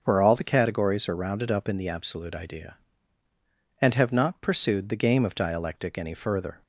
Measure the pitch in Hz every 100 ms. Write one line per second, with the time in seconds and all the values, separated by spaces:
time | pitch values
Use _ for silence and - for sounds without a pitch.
0 | - 98 101 120 - 139 113 107 101 101
1 | - 87 92 104 117 101 - 98 92 85
2 | - 80 85 82 87 80 82 - _ _
3 | _ _ _ _ _ _ _ _ 135 120
4 | 123 123 151 - - 180 - 98 98 104
5 | 117 131 107 - 87 85 82 - 90 -
6 | 82 82 110 98 90 -